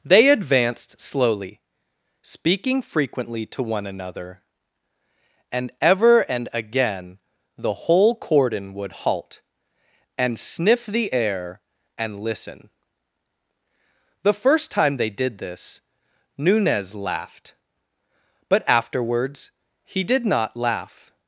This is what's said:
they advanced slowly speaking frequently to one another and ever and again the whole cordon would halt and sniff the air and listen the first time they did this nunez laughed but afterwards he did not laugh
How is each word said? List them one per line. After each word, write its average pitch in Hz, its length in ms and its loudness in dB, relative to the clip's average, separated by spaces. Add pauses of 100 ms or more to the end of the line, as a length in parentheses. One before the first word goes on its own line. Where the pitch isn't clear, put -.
they 214 260 6
advanced 131 680 0
slowly 104 600 -2 (640)
speaking 220 580 -2
frequently 117 680 -4
to - 140 -8
one 110 240 -4
another 92 560 -10 (1080)
and 127 280 -4
ever 208 420 6
and 123 300 -4
again 107 680 -4 (360)
the 113 180 -2
whole 196 420 2
cordon 110 580 0
would 98 300 -10
halt - 380 -2 (760)
and 123 220 -2
sniff 214 480 0
the 214 260 -4
air 98 480 -2 (380)
and 107 200 -6
listen 107 500 -8 (1500)
the 202 100 4
first 294 380 2
time 147 260 2
they 110 140 0
did 117 260 -4
this - 440 -10 (560)
nunez 143 580 0
laughed 90 580 -8 (960)
but 208 180 2
afterwards 123 840 0 (320)
he 185 220 -4
did 240 200 0
not 120 300 0
laugh 113 560 -4 (160)